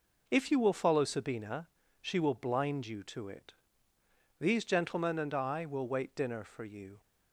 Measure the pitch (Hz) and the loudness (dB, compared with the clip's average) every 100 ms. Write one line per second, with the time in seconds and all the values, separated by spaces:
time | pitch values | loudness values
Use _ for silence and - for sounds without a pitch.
0 | _ _ _ 262 262 285 220 180 175 156 | _ _ _ 2 4 4 4 4 4 6
1 | 139 147 135 120 104 131 165 _ _ _ | 4 0 -2 -4 -4 -8 -8 _ _ _
2 | - 185 151 120 127 123 143 143 113 107 | -2 2 2 2 0 0 0 -2 -6 -10
3 | 95 131 98 95 - _ _ _ _ _ | -10 -10 -10 -12 -16 _ _ _ _ _
4 | _ _ _ _ 156 226 - 185 170 180 | _ _ _ _ 0 0 2 2 2 0
5 | 170 160 151 143 131 156 160 139 123 131 | 0 0 -2 -2 -2 -4 -4 -4 -2 -2
6 | 131 - 131 113 101 - 110 104 95 101 | -2 -4 -4 -4 -8 -12 -12 -10 -14 -16
7 | _ _ _ | _ _ _